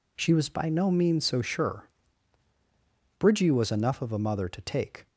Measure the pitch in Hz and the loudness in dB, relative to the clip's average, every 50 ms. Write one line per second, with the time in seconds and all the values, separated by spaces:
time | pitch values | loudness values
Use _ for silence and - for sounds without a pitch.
0 | _ _ _ - - - 165 160 143 - _ - - 165 156 165 190 196 180 175 | _ _ _ -4 0 2 2 2 2 -2 _ -4 -4 -2 0 0 0 2 2 2
1 | 175 170 165 156 - - - 123 113 - - - 156 107 - - - _ _ _ | 2 2 2 0 0 -2 -2 -2 -2 -4 -2 -2 -2 -2 -4 -8 -18 _ _ _
2 | _ _ _ _ _ _ _ _ _ _ _ _ _ _ _ _ _ _ _ _ | _ _ _ _ _ _ _ _ _ _ _ _ _ _ _ _ _ _ _ _
3 | _ _ _ _ - 202 220 - 190 170 139 120 113 - 113 104 110 127 135 - | _ _ _ _ 4 4 4 4 2 2 4 2 2 0 0 0 0 -2 -2 -4
4 | 135 113 110 104 107 107 107 101 95 87 - - - - - 139 101 - - - | -6 -6 -4 -4 -2 -2 -2 -4 -4 -6 -8 -12 -12 -6 -4 -4 -6 -6 -10 -20
5 | - _ _ | -20 _ _